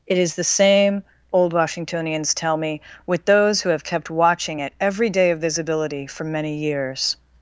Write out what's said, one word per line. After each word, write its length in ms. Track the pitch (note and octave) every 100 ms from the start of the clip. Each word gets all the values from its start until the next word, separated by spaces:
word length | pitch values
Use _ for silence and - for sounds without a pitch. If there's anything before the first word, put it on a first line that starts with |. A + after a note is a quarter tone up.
| _
It 100 | F#3
is 160 | F3
the 100 | -
same, 600 | E3+ F#3+ G3 G3+ G3+ G3+ - _ _
old 220 | F#3 F3+
Washingtonians 800 | E3+ D#3+ - D#3+ E3+ D#3+ D#3 D3
tell 240 | - E3 D#3
me, 240 | D#3 D3+ - -
with 220 | - F3 -
those 340 | G#3 G#3 G#3
who 100 | F3+
have 140 | D#3
kept 260 | - E3 -
watching 520 | D#3+ E3+ F3 - D#3
it 120 | C#3 _
every 300 | G3 G3 A#3
day 220 | F#3 F3+
of 80 | E3
visibility 680 | E3 D#3+ D#3+ D#3 D3+ C#3+ C3+
for 160 | -
many 360 | D#3+ D#3 D3+ D3+
years. 580 | D3+ C#3+ C3 C3+ - - _ _